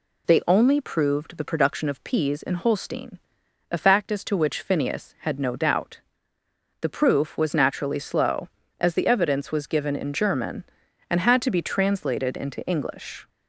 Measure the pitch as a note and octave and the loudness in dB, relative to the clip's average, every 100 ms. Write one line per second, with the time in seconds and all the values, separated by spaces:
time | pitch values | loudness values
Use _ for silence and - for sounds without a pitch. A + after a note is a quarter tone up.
0 | _ _ - E3+ - F#3+ B3 C#4+ - - | _ _ 4 4 6 4 6 2 0 0
1 | C#3+ C#3+ D3+ E3 - D3+ C#3 - D3 C#3 | 2 0 -4 -10 -6 2 2 2 -4 -4
2 | - A#3 C#3 D3 - F3 A#3 G#3 - - | -2 0 0 -2 -4 -2 0 0 -4 -10
3 | - F3+ _ _ _ _ _ E3 G3 G3+ | -10 -18 _ _ _ _ _ 2 4 4
4 | - G#3 - F#3+ D3+ - - F3+ B2 - | 0 -6 -2 0 0 -2 -2 0 0 -4
5 | - _ E3 C#3 C3 B2+ D#3 G2 - - | -10 _ -6 -2 -4 0 0 0 -4 -20
6 | _ _ _ _ _ _ _ _ D#3+ - | _ _ _ _ _ _ _ _ -8 0
7 | D4 D3 D#3 - D#3 D#3+ C#3 - C#3+ C#3+ | 2 4 0 -2 0 2 2 0 -4 -4
8 | - E3 C3 - - _ _ _ F3 F3 | -2 0 0 -2 -8 _ _ _ -2 0
9 | - A#3 D#3 C#3 - D#3 - D3+ C#3+ C#3+ | 0 2 2 -2 -2 -6 -2 -2 -2 -4
10 | C#3+ C#3+ G#3 C#3 F#2+ D#2+ - _ _ _ | -4 -2 -2 0 -4 -8 -12 _ _ _
11 | _ F3+ F#3 B3 B3 F#3 - - G3 G3 | _ 0 2 2 2 -2 -2 -2 0 0
12 | C#3+ B2 C3 B2+ C#3+ - - E3 - - | -2 -2 -2 -4 -6 -6 -4 -2 -4 -8
13 | - - - _ | -14 -16 -18 _